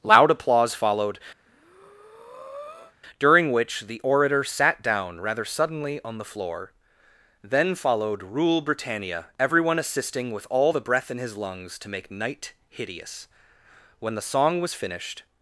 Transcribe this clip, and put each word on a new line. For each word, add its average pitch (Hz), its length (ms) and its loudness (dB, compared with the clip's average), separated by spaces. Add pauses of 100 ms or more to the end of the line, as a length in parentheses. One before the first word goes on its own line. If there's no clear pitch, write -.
Loud 117 280 10
applause 117 420 4
followed, 104 460 0 (2000)
during 156 340 6
which 117 300 0
the 110 200 -12
orator 139 420 2
sat - 380 0
down 92 400 -2
rather 110 240 -4
suddenly 151 580 -4
on 113 140 -10
the 110 80 -10
floor. 92 480 -8 (680)
Then 147 320 0
followed 107 480 0
"Rule 156 380 2
Britannia," 107 680 -6 (120)
everyone 165 380 2
assisting 127 540 -4
with 104 180 -8
all 139 240 4
the 151 80 0
breath 123 320 0
in 123 60 -6
his 120 180 -8
lungs 92 440 -8
to 107 100 -14
make 98 200 -8
night 110 440 -8 (160)
hideous. - 580 -12 (720)
When 113 160 -4
the 104 140 -6
song 160 320 2
was 175 120 -4
finished - 500 -10 (180)